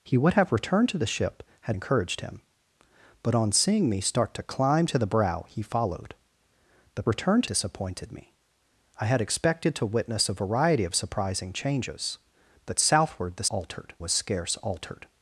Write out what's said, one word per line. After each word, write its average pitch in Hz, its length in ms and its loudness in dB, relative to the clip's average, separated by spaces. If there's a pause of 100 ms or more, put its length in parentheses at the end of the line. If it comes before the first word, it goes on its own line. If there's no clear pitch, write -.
He - 140 2
would 151 160 4
have 190 180 4
returned 196 380 2
to - 80 -6
the 117 100 0
ship, - 360 -4 (180)
had 110 160 -4
encouraged 101 500 0
him, - 200 -12 (800)
but 117 140 2
on 110 160 4
seeing 196 380 4
me 98 100 2
start - 360 0
to - 80 -8
climb 147 440 2
to 139 120 -2
the 110 100 2
brow 90 400 2
he 110 160 -8
followed. 113 500 -4 (800)
The 110 120 -4
returned 196 400 2
disappointed - 640 -6
me. - 220 -16 (680)
I 110 60 0
had 117 160 2
expected 165 540 0
to 120 100 0
witness 110 420 0
a 104 60 -2
variety 117 500 2
of 82 120 -4
surprising 95 560 -4
changes; - 680 -4 (480)
but - 140 -2
southward 151 560 2
the - 140 -4
altered - 520 -6
was - 140 -6
scarce - 460 -2
altered. - 480 -6 (160)